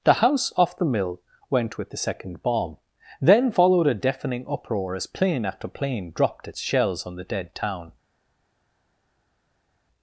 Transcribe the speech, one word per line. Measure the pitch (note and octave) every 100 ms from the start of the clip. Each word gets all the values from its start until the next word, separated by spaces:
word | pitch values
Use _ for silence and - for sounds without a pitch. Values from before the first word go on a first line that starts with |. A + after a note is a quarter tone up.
The | -
house | D3 A#3+ D4 - -
off | F3 -
the |
mill | E3 A2+ F#2 F2+ _ _ _
went | C3 A2+ -
with | F#2+
the | -
second | - - F#2+ F2
bomb. | - A#2 E2+ D#2+ _ _ - -
Then | C#3 A3 C4
followed | F#3 F3+ F3+ D3+
a |
deafening | A2 B2+ - C3+ B2 C3+
uproar | C#3+ - G#2+ F#2
as | F#2 -
plane | - F#3+ D3
after | G#2 - -
plane | - C#3 A#2 F2
dropped | - C3 - -
its | -
shells | - C3+ G#2+ F2
on | - F2+
the |
dead | F2 G#2 F2+
town. | - G#2+ F#2 E2 - _ _ _ _ _ _ _ _ _ _ _ _ _ _ _ _ _ _ _ _